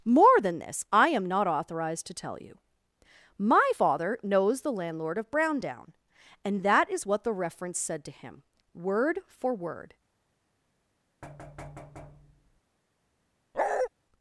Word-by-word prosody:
More 390 Hz, -, +8 dB
than -, -, -3 dB
this -, -, -7 dB
I -, -, +7 dB
am 235 Hz, -, -1 dB
not 195 Hz, +3 st, 0 dB
authorized 165 Hz, -1 st, -4 dB
to 190 Hz, -, -12 dB
tell -, -, -10 dB
you.' -, -, -21 dB, 0.8 s
My 310 Hz, -, +5 dB
father 215 Hz, -, 0 dB
knows 200 Hz, +5 st, +1 dB
the 295 Hz, -3 st, -3 dB
landlord 165 Hz, -2 st, -6 dB
of 225 Hz, 0 st, -7 dB
Browndown; 305 Hz, -3 st, -2 dB, 0.5 s
and 200 Hz, -1 st, -3 dB
that 300 Hz, -, +4 dB
is 360 Hz, -, -5 dB
what 205 Hz, +1 st, -1 dB
the 235 Hz, -, -2 dB
reference 180 Hz, -1 st, -6 dB
said 160 Hz, -5 st, -5 dB
to 155 Hz, -, -13 dB
him, 140 Hz, +1 st, -20 dB, 0.3 s
word 225 Hz, -, -1 dB
for 255 Hz, -4 st, -4 dB
word. 175 Hz, -9 st, -10 dB
200 Hz, 125 wpm, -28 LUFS, 175-265 Hz, 0.8 s, More